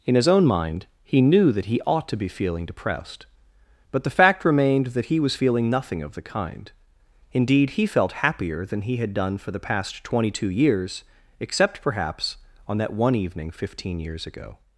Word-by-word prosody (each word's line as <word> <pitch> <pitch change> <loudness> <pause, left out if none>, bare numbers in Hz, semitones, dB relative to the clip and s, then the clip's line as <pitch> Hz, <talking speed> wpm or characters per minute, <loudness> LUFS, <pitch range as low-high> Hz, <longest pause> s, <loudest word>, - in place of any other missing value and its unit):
In 125 - +2
his 125 - +5
own 185 +1 +7
mind 85 - 0 0.2
he 135 - +3
knew 175 +7 +7
that 100 -4 -3
he 115 +3 -1
ought 160 - 0
to - - -5
be 100 -3 -4
feeling 90 -2 -4
depressed; - - -8 0.6
but 135 -1 -2
the 140 - -4
fact 190 +1 +7
remained 135 -4 +4
that 120 -1 -3
he 160 0 0
was 140 -4 +1
feeling 120 -3 +1
nothing 125 - -2
of 75 - -11
the - - -11
kind, - - -8 0.6
indeed 135 +2 +4
he 215 +8 0
felt 210 - 0
happier 95 - -1
than 105 +1 -6
he 125 +4 -3
had 115 -4 -3
done 100 -1 -2
for - - -10
the - - -9
past - - -4
twenty 115 -3 0
two 100 -1 -4
years, 95 -6 +1 0.4
except - - +1
perhaps - - -3 0.3
on 105 - -3
that 110 -1 -2
one 120 +3 +2
evening 85 -5 -6
fifteen 95 -1 -8
years 80 0 -8
ago. - - -15
115 Hz, 195 wpm, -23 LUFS, 95-135 Hz, 0.6 s, own